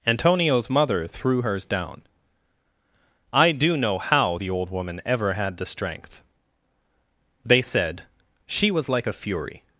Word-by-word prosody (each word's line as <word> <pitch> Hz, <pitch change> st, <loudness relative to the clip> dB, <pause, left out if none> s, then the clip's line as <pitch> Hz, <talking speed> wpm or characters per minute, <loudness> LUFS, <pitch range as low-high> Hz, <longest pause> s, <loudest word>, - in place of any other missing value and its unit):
Antonio's 135 Hz, 0 st, +3 dB
mother 135 Hz, -, +1 dB
threw 125 Hz, +7 st, -1 dB
hers 100 Hz, -5 st, -3 dB
down; 90 Hz, -5 st, -5 dB, 1.3 s
I 165 Hz, +2 st, +7 dB
do 160 Hz, +4 st, +2 dB
know 110 Hz, -9 st, 0 dB
how 85 Hz, -1 st, +2 dB
the 95 Hz, +1 st, -6 dB
old 90 Hz, -1 st, -3 dB
woman 90 Hz, -1 st, -7 dB
ever 110 Hz, -6 st, 0 dB
had 95 Hz, -3 st, -4 dB
the -, -, -6 dB
strength; -, -, -8 dB, 1.2 s
they 125 Hz, +1 st, +6 dB
said -, -, -2 dB, 0.4 s
she 205 Hz, 0 st, +3 dB
was 160 Hz, -6 st, -2 dB
like 125 Hz, -2 st, -1 dB
a -, -, -1 dB
fury. -, -, -7 dB
115 Hz, 140 wpm, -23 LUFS, 95-140 Hz, 1.3 s, I